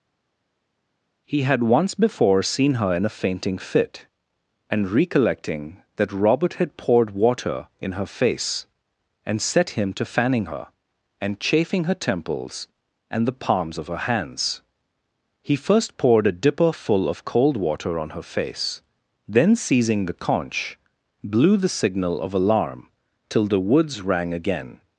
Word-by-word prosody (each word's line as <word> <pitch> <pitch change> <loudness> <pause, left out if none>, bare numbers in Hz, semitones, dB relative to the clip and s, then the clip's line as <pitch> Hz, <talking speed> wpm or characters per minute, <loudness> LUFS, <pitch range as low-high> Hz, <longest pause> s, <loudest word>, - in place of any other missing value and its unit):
He 145 0 -1
had 135 -2 +2
once 140 +12 +3
before 195 - +3
seen 140 +1 +2
her 100 -6 0
in 90 +4 0
a 110 +1 -4
fainting 95 -1 -3
fit, 90 - -2 0.6
and 105 -2 -1
recollecting 95 - 0
that 105 -2 -1
Robert 105 - +2
had 175 -5 -3
poured 120 -5 +3
water 100 - 0
in 95 - -5
her 100 +1 -4
face, 90 - -1 0.6
and 110 +1 -2
set 175 - +2
him 100 -4 -2
to 120 - -3
fanning 120 -2 0
her, 80 - -9 0.5
and 100 0 -4
chafing 165 - +1
her 190 +3 0
temples 85 - -5 0.4
and 115 +2 -1
the 130 0 -3
palms 85 -8 -1
of - - -8
her - - -5
hands, 60 - -1 0.8
he 145 - +1
first 200 - +1
poured 115 -5 +5
a - - +4
dipper 145 - +2
full 95 -10 0
of - - -5
cold 135 +3 +2
water 85 -2 -2
on 80 -1 -6
her - - -10
face, - - -4 0.5
then 170 - +5
seizing 115 - +1
the 85 - -5
conch, - - -3 0.5
blew 120 - +4
the 190 -3 +1
signal 95 - -1
of 95 - -6
alarm, 95 - +1 0.4
till 110 -2 +1
the 100 -2 +2
woods 140 - +2
rang 90 -3 -1
again. 85 -7 -5
105 Hz, 150 wpm, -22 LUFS, 95-140 Hz, 0.8 s, poured